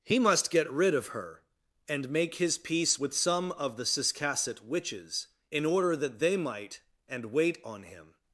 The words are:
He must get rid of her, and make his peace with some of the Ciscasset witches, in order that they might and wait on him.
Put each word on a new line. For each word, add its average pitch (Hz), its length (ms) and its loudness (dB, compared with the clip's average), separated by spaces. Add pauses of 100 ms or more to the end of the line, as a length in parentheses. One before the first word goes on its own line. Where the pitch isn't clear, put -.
He 226 140 4
must 208 340 4
get 156 200 4
rid 165 240 4
of 120 120 0
her, 87 360 -10 (440)
and 139 220 -4
make 165 260 0
his 170 220 0
peace - 420 0
with 135 160 -2
some 175 400 0
of 135 220 -4
the 117 100 -6
Ciscasset 139 760 -2
witches, 107 640 -6 (240)
in 151 140 -2
order 175 300 2
that 131 240 -4
they 175 180 2
might 110 440 -6 (260)
and 123 180 -8
wait 160 380 0
on 104 200 -12
him. 82 320 -20 (180)